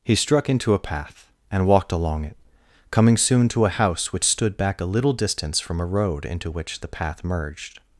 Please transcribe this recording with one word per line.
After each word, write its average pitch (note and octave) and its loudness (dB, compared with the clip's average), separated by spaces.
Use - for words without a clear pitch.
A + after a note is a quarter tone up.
He A2+ 4
struck - 2
into A#2+ 2
a G2 2
path - -10
and F#2+ 2
walked G2 6
along D#2+ -2
it, D2+ -10
coming A2+ 6
soon B2 2
to A2+ 2
a G2+ 2
house F#2 -2
which F#2 -4
stood - 0
back G2 -2
a F2 -2
little A#2+ 0
distance F#2+ -4
from E2+ -4
a F2 -2
road F2+ -2
into E2+ -6
which E2 -8
the - -10
path - -8
merged. E2 -6